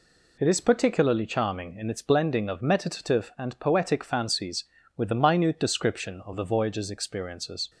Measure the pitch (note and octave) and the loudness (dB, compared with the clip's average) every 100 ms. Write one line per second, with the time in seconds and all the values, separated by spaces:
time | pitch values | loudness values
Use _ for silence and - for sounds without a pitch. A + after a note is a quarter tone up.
0 | _ _ _ _ D#3 F#3+ - A#3+ B3+ - | _ _ _ _ 2 2 2 4 2 2
1 | C#3 A2+ G#2+ - G#2+ F#2 F2 F#2 A2 A2 | 2 2 0 -2 -2 -2 -8 -8 -6 -6
2 | - D3 D#3+ B2 G2+ F2+ B2+ F#3+ E3+ - | 2 4 4 0 -2 -2 2 2 0 -8
3 | - B2 - - B2+ - D3 F3+ E3 C#3+ | 0 0 0 -8 -8 -2 2 2 2 -2
4 | - B2+ A2+ - F#2 E2+ - _ _ - | 0 -4 -2 -2 -4 -8 -10 _ _ -6
5 | G#2+ A2+ D3+ F3 E3 D#3 C#3 - A#2+ - | -2 4 4 4 2 0 -2 0 -2 -2
6 | - F#2 G2+ F#2+ F#2 A2+ A2 G#2+ G2 G2+ | -10 -10 -10 -8 0 0 0 -2 -8 -8
7 | - G2+ F2+ F2 - F#2 - _ | -8 -6 -8 -10 -12 -10 -10 _